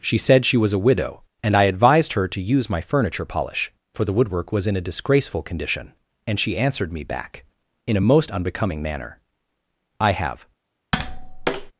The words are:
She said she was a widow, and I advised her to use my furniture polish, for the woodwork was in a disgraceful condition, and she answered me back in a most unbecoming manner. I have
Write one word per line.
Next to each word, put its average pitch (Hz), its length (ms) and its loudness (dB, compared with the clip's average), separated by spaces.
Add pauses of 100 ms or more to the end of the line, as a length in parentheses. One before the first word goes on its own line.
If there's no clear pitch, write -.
She - 160 0
said 131 280 6
she - 120 2
was 107 160 2
a 98 60 0
widow, 104 420 0 (220)
and 104 120 2
I 101 80 6
advised 120 500 4
her 95 140 0
to 98 140 -6
use 117 300 0
my 82 100 -2
furniture 98 460 -2
polish, - 440 -4 (240)
for 107 120 -2
the 95 80 -2
woodwork 95 360 0
was 101 160 0
in 101 100 0
a 90 100 -4
disgraceful 131 560 0
condition, 76 500 -6 (340)
and 101 140 0
she 98 160 -2
answered 107 360 -2
me 78 120 -8
back - 400 -10 (420)
in 110 120 2
a 98 80 2
most 143 260 4
unbecoming 90 540 -4
manner. 71 360 -8 (800)
I 107 120 4
have 71 360 -4 (1300)